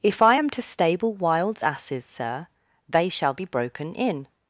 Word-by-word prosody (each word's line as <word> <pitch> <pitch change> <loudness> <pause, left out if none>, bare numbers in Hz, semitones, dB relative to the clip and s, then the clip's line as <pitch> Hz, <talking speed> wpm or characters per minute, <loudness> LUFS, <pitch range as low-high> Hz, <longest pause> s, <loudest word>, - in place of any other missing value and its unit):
If 210 +1 +1
I 225 +2 +9
am 290 +3 +3
to 245 - -4
stable 185 +4 +2
wilds 180 +3 0
asses, 140 -4 -2
sir, 160 +11 -5 0.4
they 170 +1 +3
shall 140 -6 +1
be 190 - -8
broken 145 +1 -5
in!" 225 - -3
175 Hz, 175 wpm, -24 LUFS, 150-220 Hz, 0.4 s, I